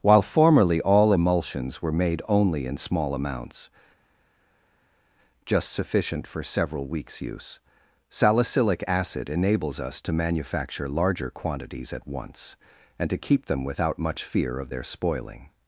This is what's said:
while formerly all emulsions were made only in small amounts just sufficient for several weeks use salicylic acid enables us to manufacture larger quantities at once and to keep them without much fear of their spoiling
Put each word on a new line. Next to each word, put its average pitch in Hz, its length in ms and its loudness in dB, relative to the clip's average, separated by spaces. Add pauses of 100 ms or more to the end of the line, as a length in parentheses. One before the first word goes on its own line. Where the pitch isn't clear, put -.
while 104 220 8
formerly 120 580 6
all 104 320 6
emulsions 85 680 0
were 80 100 -2
made 85 360 0
only 95 380 2
in 67 120 -6
small 76 360 -2
amounts 67 560 -6 (1700)
just - 280 0
sufficient 87 540 -2
for 78 180 -8
several 73 420 -2
weeks 73 340 -8
use 55 380 -10 (520)
salicylic 113 760 2
acid 90 420 -2
enables 82 520 0
us 65 220 -6
to - 100 -2
manufacture 80 760 -2
larger 82 420 0
quantities 69 600 -8
at - 140 -10
once 64 500 -10 (420)
and 87 120 -2
to 92 80 -2
keep - 280 0
them 67 180 -2
without 78 340 -2
much 78 260 -4
fear 65 360 -2
of 65 100 -10
their 64 160 -8
spoiling 60 640 -6 (200)